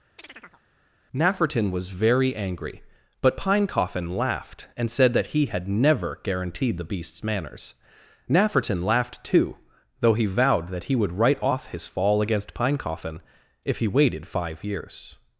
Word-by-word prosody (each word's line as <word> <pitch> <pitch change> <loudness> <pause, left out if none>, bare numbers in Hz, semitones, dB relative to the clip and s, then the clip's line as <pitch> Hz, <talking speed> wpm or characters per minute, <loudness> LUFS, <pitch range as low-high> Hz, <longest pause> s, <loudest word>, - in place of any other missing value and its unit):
Nafferton 155 - +2
was 90 0 -3
very 120 +7 +2
angry; 95 -4 -6 0.4
but 130 - +4
Pinecoffin 100 - 0
laughed - - -4
and 120 -2 -1
said 125 0 +5
that - - +2
he 150 -1 +1
had 90 -9 -5
never 120 +11 +2
guaranteed 90 +3 -2
the 85 - -5
beast's 85 +1 -5
manners. 100 -9 -5 0.5
Nafferton 170 - +3
laughed, 120 +5 0
too, - - +2 0.4
though 115 -1 +5
he 110 0 +1
vowed 100 -3 +2
that 90 -1 -6
he 135 - 0
would 105 -7 0
write 120 +9 +3
off 130 0 0
his 85 -1 -5
fall 105 +3 +1
against 105 -1 -1
Pinecoffin 80 - -3 0.4
if - - -2
he 115 - 0
waited 115 - +2
five 85 -1 -5
years. 100 -4 -7
105 Hz, 145 wpm, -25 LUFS, 90-130 Hz, 0.5 s, said